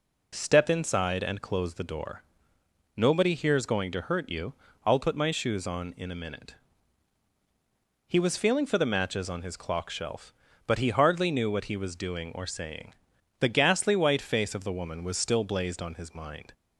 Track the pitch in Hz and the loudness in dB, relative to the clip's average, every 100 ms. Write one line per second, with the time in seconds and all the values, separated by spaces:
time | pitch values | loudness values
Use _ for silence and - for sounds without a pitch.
0 | _ _ _ - - 151 151 165 156 101 | _ _ _ -12 6 6 6 -2 0 2
1 | 92 92 92 98 - 95 90 82 82 78 | 2 0 -2 -6 -2 -2 -2 -6 -8 -6
2 | - - _ _ _ _ _ _ _ - | -8 -12 _ _ _ _ _ _ _ 2
3 | 120 165 180 170 151 143 117 107 92 90 | 4 4 2 2 2 2 2 0 0 -4
4 | - 175 - 82 92 - - _ 107 131 | -4 -4 -4 -6 -6 -10 -20 _ 2 4
5 | 165 147 156 156 127 104 92 87 87 - | 2 0 -2 0 -2 -2 -2 -6 -6 -8
6 | 92 87 82 73 - - _ _ _ _ | -10 -8 -10 -12 -16 -20 _ _ _ _
7 | _ _ _ _ _ _ _ _ _ _ | _ _ _ _ _ _ _ _ _ _
8 | _ 180 175 - 208 269 277 196 139 98 | _ 2 2 2 2 2 2 2 2 2
9 | 92 101 92 87 90 - - 85 - - | 0 -2 -4 -6 -8 -10 -4 -4 -4 -8
10 | 82 - - _ _ _ - 110 123 120 | -8 -10 -16 _ _ _ 0 2 2 6
11 | 151 175 180 139 113 104 - 101 95 85 | 4 4 0 0 0 -2 -4 -6 -6 -6
12 | 92 87 82 90 90 - 80 78 - - | -6 -6 -8 -8 -8 -8 -8 -10 -16 -20
13 | _ _ _ _ 127 113 147 185 - 202 | _ _ _ _ 2 6 6 4 2 4
14 | 151 143 - 117 104 104 98 92 85 82 | 4 2 0 0 0 -4 -6 -4 -6 -6
15 | 90 90 - 117 101 98 90 87 85 85 | -4 -4 0 0 2 -2 -2 -4 -8 -10
16 | 85 82 78 76 - - _ | -12 -12 -12 -12 -16 -20 _